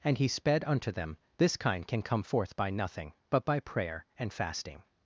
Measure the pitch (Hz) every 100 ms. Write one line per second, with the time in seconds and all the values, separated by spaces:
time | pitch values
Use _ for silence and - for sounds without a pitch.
0 | 151 127 131 - 147 156 151 139 - 92
1 | 80 76 _ - 180 - 127 92 85 117
2 | - 113 - 127 98 - 98 98 95 -
3 | 76 - _ 135 - 147 - 120 87 80
4 | - - 113 - 85 82 - 71 - _